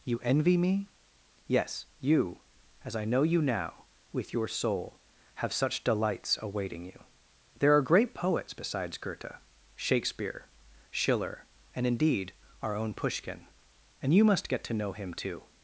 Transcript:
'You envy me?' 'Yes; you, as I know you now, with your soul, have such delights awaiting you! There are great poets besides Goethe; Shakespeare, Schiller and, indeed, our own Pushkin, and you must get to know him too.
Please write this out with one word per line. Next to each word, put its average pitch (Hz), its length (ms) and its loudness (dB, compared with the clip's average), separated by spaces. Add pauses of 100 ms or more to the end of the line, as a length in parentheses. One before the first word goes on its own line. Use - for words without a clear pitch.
'You 117 160 -2
envy 147 380 2
me?' 190 320 0 (580)
'Yes; - 380 0 (140)
you, 127 400 0 (440)
as 110 120 -8
I 107 100 -2
know 123 180 2
you 165 180 2
now, 104 440 -2 (260)
with - 220 -4
your 113 140 0
soul, 98 520 -2 (360)
have - 180 -4
such - 300 -2
delights 107 580 0
awaiting 98 440 -4
you! - 180 -16 (560)
There 147 160 6
are 147 60 6
great 180 320 4
poets 180 400 -2
besides 90 440 -6
Goethe; - 380 -10 (400)
Shakespeare, - 760 -2 (400)
Schiller 104 560 -2 (300)
and, 127 100 -2
indeed, 120 480 0 (280)
our 107 140 -4
own 107 180 -2
Pushkin, 92 540 -6 (560)
and 139 100 2
you 208 120 8
must 208 240 2
get - 160 -2
to 117 100 -4
know 104 180 -2
him 92 220 -8
too. 87 300 -8 (180)